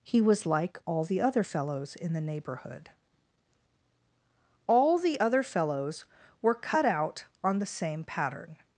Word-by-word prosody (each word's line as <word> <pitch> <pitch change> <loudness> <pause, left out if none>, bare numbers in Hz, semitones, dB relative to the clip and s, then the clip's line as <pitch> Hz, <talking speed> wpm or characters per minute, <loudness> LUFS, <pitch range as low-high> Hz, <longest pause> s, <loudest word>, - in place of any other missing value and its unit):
He 235 -1 +3
was 215 -2 +4
like 165 +2 0
all 165 -2 -1
the 185 +3 -1
other 250 -2 +3
fellows 145 -6 -4
in 170 -1 -5
the 160 - -2
neighborhood. 150 -4 -9 1.8
All 270 - +6
the 335 -5 0
other 255 +5 +4
fellows 155 - -3 0.4
were 230 +1 +4
cut 310 +6 +1
out 150 +1 0 0.2
on 195 +1 +2
the 205 - -1
same 160 -5 -5
pattern. 145 +4 -5
170 Hz, 145 wpm, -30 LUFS, 155-230 Hz, 1.8 s, All